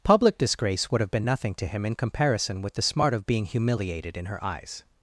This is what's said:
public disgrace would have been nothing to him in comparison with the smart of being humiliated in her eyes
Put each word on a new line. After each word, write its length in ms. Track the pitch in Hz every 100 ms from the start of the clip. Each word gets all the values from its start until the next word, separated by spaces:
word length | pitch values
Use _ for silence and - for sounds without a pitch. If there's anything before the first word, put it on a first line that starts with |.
public 340 | - 202 226 -
disgrace 520 | 123 - 104 95 -
would 100 | 117
have 120 | 101
been 160 | 110
nothing 280 | 113 131 110
to 120 | 90 90
him 180 | 107
in 100 | 104
comparison 640 | 113 117 - 147 110 - 95
with 140 | 98
the 60 | -
smart 320 | - - 147
of 120 | 117
being 200 | 98 113
humiliated 720 | 104 123 117 117 95 82 82
in 120 | 87 90
her 140 | 104
eyes 400 | 98 85 - - _ _